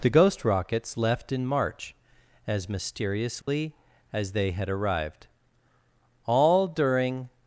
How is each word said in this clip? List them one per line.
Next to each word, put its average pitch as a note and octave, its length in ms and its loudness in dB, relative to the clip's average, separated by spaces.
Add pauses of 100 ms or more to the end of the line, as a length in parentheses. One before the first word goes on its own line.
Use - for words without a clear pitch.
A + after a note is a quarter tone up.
The B2+ 80 2
ghost D#3+ 380 4
rockets G#2 500 -2
left A2+ 340 -2
in B2+ 160 -4
March, C3 480 -4 (540)
as G2+ 220 -4
mysteriously A#2 1040 -4 (400)
as G2+ 180 -4
they G2 200 0
had F#2 180 -4
arrived. F#2+ 580 -4 (1000)
All E3 400 4
during B2+ 600 0 (180)